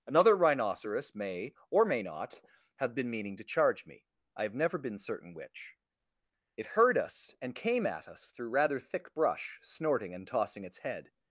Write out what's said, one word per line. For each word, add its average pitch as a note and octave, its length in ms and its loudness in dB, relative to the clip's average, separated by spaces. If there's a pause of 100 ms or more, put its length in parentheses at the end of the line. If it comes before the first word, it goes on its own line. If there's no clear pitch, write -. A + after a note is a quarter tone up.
Another F#3 280 8
rhinoceros B2+ 760 2
may G2+ 400 -4 (160)
or G3+ 160 6
may C#3 160 0
not E2+ 400 -8 (360)
have A#2+ 180 -4
been B2 140 -2
meaning G2+ 280 -6
to G#2+ 60 -14
charge C#3 420 0
me; C2+ 220 -20 (280)
I - 80 -2
have G#2+ 120 -4
never E3 220 0
been B2 200 -6
certain F2+ 360 -8
which. - 420 -14 (840)
It A2 80 -6
heard A3+ 320 6
us - 420 -4
and B2+ 140 -6
came A#3 320 -2
at E2+ 220 -4
us - 240 -14
through A#2+ 180 -8
rather C#3 300 2
thick - 340 -6
brush, B2 480 0
snorting A2+ 540 -2
and F#2+ 120 -10
tossing G#2+ 360 -2
its F#2 160 -14
head. G2+ 320 -8 (200)